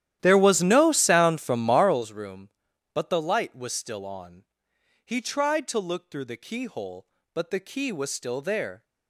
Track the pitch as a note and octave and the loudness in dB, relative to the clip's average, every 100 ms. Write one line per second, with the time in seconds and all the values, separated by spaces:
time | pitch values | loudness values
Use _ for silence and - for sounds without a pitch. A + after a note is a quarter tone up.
0 | _ _ F3+ G3 G3 F3 F3+ B3 D#4+ C#4 | _ _ 4 6 6 6 4 6 4 2
1 | - E3+ E3 D#3+ - A#2+ A2+ C3 G3 C3+ | 4 6 4 2 -4 -2 4 4 4 0
2 | A2 G#2 G2+ F#2+ G2 _ _ _ _ - | -4 -12 -14 -14 -20 _ _ _ _ -8
3 | D#3+ F3 D#3 A3+ F#3+ B2+ B2 - - G#2 | -4 -4 0 -2 -4 -10 -10 -10 -8 -10
4 | G2 G2 F2 F2 _ _ _ _ _ _ | -10 -12 -14 -20 _ _ _ _ _ _
5 | _ A#3+ - C#4 C#4+ D#4 C4 A3+ F3 F3+ | _ -8 -6 -4 -2 -2 -4 -6 -4 -8
6 | _ D3 B2+ A#2 - A#3 B3 - F#2+ F2+ | _ -12 -10 -12 -10 -10 -8 -10 -12 -12
7 | _ _ _ - E3+ F#3+ - - C#4 E3+ | _ _ _ -8 -6 -6 -6 -6 -6 -4
8 | C#3 - B2 B2+ D3 G#3+ A2+ F#2 _ _ | -6 -6 -6 -6 -4 -6 -6 -12 _ _